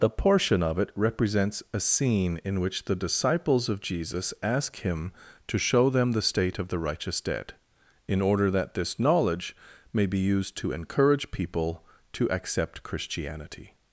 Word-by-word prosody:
The 110 - +6
portion 185 - +3
of 80 +2 -1
it 100 - +1
represents 105 -1 0
a 105 - -1
scene 95 - +3
in 95 -1 -2
which 95 +1 -2
the 100 - 0
disciples 125 - +1
of 100 -2 -2
Jesus 90 -1 -3
ask 125 +7 -1
him 90 -2 -4 0.4
to - - 0
show 125 +2 +4
them 125 -2 +2
the 110 - +1
state 90 -1 +1
of 95 -2 -5
the 90 - -2
righteous 75 -2 -3
dead, - - -6 0.5
in 95 0 0
order 100 +1 +3
that 95 -1 -1
this - - -2
knowledge 85 +2 +2 0.3
may 105 -3 +2
be 95 0 -1
used 95 0 0
to - - -3
encourage 140 - +2
people 85 -2 -4 0.3
to - - 0
accept - - -3
Christianity. 80 -2 -8
95 Hz, 165 wpm, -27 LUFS, 90-110 Hz, 0.5 s, The